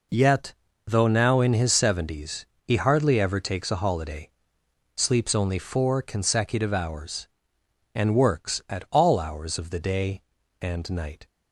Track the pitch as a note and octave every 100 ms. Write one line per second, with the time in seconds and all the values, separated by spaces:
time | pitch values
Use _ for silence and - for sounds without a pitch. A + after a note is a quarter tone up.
0 | _ A2+ C3+ C#3 - - _ _ - A2+
1 | A2+ A2+ A#2+ C3 B2 A2+ A#2+ - A#2 F2+
2 | D#2+ D2+ D2 - - _ - A#2 C3 D3+
3 | D3+ A#2+ G2 F#2+ - F#2+ - F#2+ G2 E2+
4 | D#2 D2 D#2 _ _ _ _ _ _ -
5 | - B2 - A2 G2 F#2 - C3 C3 C3
6 | - G#2 F#2 A#2 G#2 A2+ G#2+ G2+ E2+ D2+
7 | D#2 - - _ _ _ _ _ _ A2
8 | G#2 A2 B2+ D#2+ - - - F#2+ - D3
9 | F3 A2 D#2 D#2 D#2+ - E2 F2 F#2+ F#2+
10 | F#2+ F#2+ _ _ _ _ F2+ F2 E2+ F2+
11 | D2+ D2 - _ _